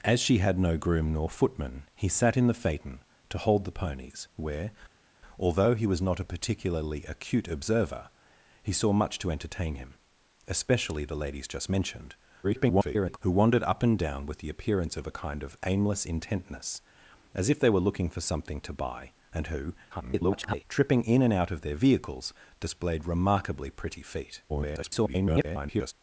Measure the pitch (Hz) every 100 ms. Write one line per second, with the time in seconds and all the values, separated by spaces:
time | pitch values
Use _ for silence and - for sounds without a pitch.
0 | - 117 - 113 98 90 90 82 87 82
1 | 78 78 80 - 135 - 69 65 - -
2 | 95 - 120 127 123 113 90 73 - 67
3 | _ _ _ - - 104 90 - 73 65
4 | 65 - - - 78 73 101 - - _
5 | _ _ - - 90 82 107 113 110 85
6 | 95 87 - 90 - 107 92 82 78 76
7 | - - - 123 85 76 71 113 90 -
8 | - _ _ _ _ _ - 95 110 101
9 | 104 - 92 76 - - 82 69 64 -
10 | _ _ _ _ - 95 - 123 - 76
11 | 71 73 71 69 69 - - 95 92 -
12 | - - _ - 98 107 120 95 87 110
13 | 90 - 95 90 110 120 87 - 120 110
14 | 78 69 69 73 76 - - 101 82 78
15 | 73 - 78 73 69 - 92 98 104 101
16 | - 82 - 98 - 69 - - _ -
17 | - - _ 95 95 147 123 98 95 -
18 | 85 - - 78 - 73 - 69 65 62
19 | 67 _ _ 85 78 76 73 - - -
20 | 60 - 90 - - 98 - - 139 127
21 | 110 123 123 98 87 80 76 73 135 110
22 | - 65 - - - _ 92 - 87 82
23 | 82 85 95 98 - 71 71 - 80 -
24 | 71 80 69 - _ 73 73 76 - -
25 | 110 90 95 80 76 82 73 104 - -